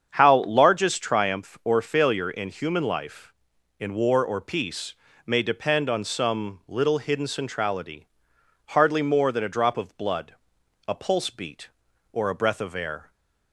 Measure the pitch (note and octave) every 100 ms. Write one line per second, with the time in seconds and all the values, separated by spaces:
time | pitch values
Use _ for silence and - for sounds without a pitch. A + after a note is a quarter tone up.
0 | _ - C#3+ C3+ F#2+ A2+ D3+ F#3+ F#3+ -
1 | - A2 G2+ G2 - - A#2 A2+ - D#3
2 | C#3+ G#2 F#2 - G2 - D3+ F3 C3 E2
3 | D2 - - _ _ _ _ _ G#2 G2+
4 | A#2+ B2+ A#2+ G2+ - F3 F#2+ - - -
5 | _ _ - A#2+ A2+ A2+ D3+ D3+ C#3 A2+
6 | G2+ - A#2+ A2 G#2 G2 - G#2+ D3 D3+
7 | C#3 C#3+ C#3+ - C3 - G#2 F#2+ E2+ D2+
8 | _ _ _ _ _ _ - D3 D#3 D#3
9 | C#3+ C#3+ C#3 A#2 G#2+ A2 A#2 A#2 F#2+ -
10 | G#2 E2+ D#2+ _ _ _ _ _ - -
11 | - F#3+ - - E2+ - - _ _ _
12 | _ A2+ G2+ F2+ A2 G#2+ G2 F2+ E2 D2+
13 | - _ _ _ _